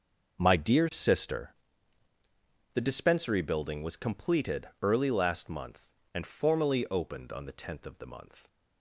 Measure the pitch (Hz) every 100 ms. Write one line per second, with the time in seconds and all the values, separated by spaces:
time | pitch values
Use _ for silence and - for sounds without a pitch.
0 | _ _ _ - 90 92 78 135 165 -
1 | - 95 - 62 60 _ _ _ _ _
2 | _ _ _ _ _ _ _ 123 127 -
3 | 170 170 - 101 80 80 76 76 80 -
4 | 123 104 - 170 113 71 - _ 98 117
5 | 139 110 87 85 - 78 62 - - _
6 | _ 90 85 - 151 160 147 131 - 95
7 | 80 67 64 57 69 - - 78 76 -
8 | 64 60 - - - _ _ _